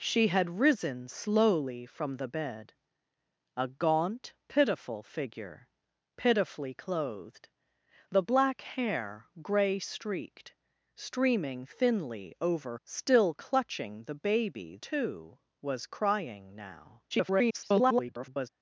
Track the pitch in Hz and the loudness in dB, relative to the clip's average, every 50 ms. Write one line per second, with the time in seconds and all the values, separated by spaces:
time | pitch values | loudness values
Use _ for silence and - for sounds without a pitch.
0 | - - - 233 226 196 165 190 180 170 170 190 254 311 269 - - 151 127 123 | -6 0 2 4 4 4 4 2 0 0 0 2 4 4 4 2 -2 -4 -4 -6
1 | 123 127 - - - 208 208 214 226 220 190 156 139 131 123 123 120 - _ - | -10 -12 -12 -8 -4 2 4 4 6 6 4 2 0 -4 -6 -8 -12 -14 _ -6
2 | 156 139 135 123 139 127 - 160 156 135 110 110 110 - _ _ _ _ _ _ | -6 -6 -4 -6 -6 -6 -4 -6 -6 -6 -8 -10 -14 -18 _ _ _ _ _ _
3 | _ _ _ _ _ _ _ _ _ _ _ 120 131 127 131 _ 175 160 160 156 | _ _ _ _ _ _ _ _ _ _ _ -4 -4 -4 -2 _ 2 4 4 4
4 | 165 190 220 254 - - _ _ _ _ - 285 285 240 170 - - - 117 104 | 2 0 -4 -6 -12 -18 _ _ _ _ 4 4 4 4 2 -4 -4 -8 -8 -8
5 | 107 - - 160 139 113 - 117 107 90 78 - - _ _ _ _ _ _ _ | -8 -10 -6 -6 -6 -6 -6 -10 -10 -10 -12 -16 -20 _ _ _ _ _ _ _
6 | _ _ _ - - 247 233 208 190 - - - 143 131 123 - - - 180 165 | _ _ _ 0 2 4 4 4 2 -2 -4 -8 -8 -8 -8 -10 -8 -4 -2 -2
7 | 147 131 107 101 85 107 _ - - _ _ _ _ _ _ _ _ _ _ - | -2 -2 -4 -8 -10 -14 _ -20 -20 _ _ _ _ _ _ _ _ _ _ -20
8 | _ _ 185 196 175 - 247 262 269 269 262 - - - - 262 247 226 175 127 | _ _ 2 2 2 4 4 4 4 2 0 -4 -12 -10 -6 -2 -2 0 0 -2
9 | 110 101 104 110 - _ _ 170 151 - 202 202 202 196 190 196 - - - - | -4 -6 -10 -12 -16 _ _ -14 -6 0 2 2 4 2 0 -2 -4 -8 -12 -10
10 | - 214 196 165 117 - _ - - - _ _ _ _ _ _ _ _ _ - | -6 -6 -6 -6 -6 -10 _ -20 -20 -20 _ _ _ _ _ _ _ _ _ -16
11 | - - - 254 262 262 247 208 156 135 127 123 127 - - - 254 240 233 208 | -14 -8 0 2 2 4 4 2 0 -2 -6 -8 -10 -14 -2 2 2 2 4 2
12 | 160 123 113 104 98 82 - _ - 175 170 156 139 127 117 117 _ - - - | -2 -4 -6 -8 -10 -12 -8 _ 0 0 0 0 -2 -8 -10 -10 _ -12 -12 -8
13 | - - 262 240 208 175 151 - - - - 262 247 - - - 131 101 104 107 | 4 6 6 8 8 6 0 -4 -6 0 0 0 0 0 -6 -6 -6 -6 -8 -10
14 | 117 - 147 147 - 208 208 233 233 202 139 107 90 80 87 104 - - 302 294 | -10 -10 -10 -4 -2 0 0 2 0 -2 -6 -8 -10 -10 -12 -16 -10 -6 -4 -2
15 | 262 170 107 85 80 80 113 _ _ _ _ _ - 143 135 120 - - - - | -2 -2 -4 -8 -12 -16 -20 _ _ _ _ _ -4 -4 -4 -4 -6 -12 -6 0
16 | 214 202 208 208 175 127 104 101 98 95 98 104 104 98 85 80 78 - 107 - | 0 2 2 0 -2 -8 -10 -12 -16 -16 -16 -14 -14 -14 -14 -16 -20 -20 -20 -20
17 | _ _ - 226 - - 190 190 240 233 - - - - 202 196 247 254 226 240 | _ _ 0 0 0 2 2 4 4 2 0 -4 0 2 4 4 6 4 4 2
18 | 123 123 - 226 254 131 131 143 131 - _ _ | 0 -2 -8 -10 -12 -6 -6 -6 -6 -6 _ _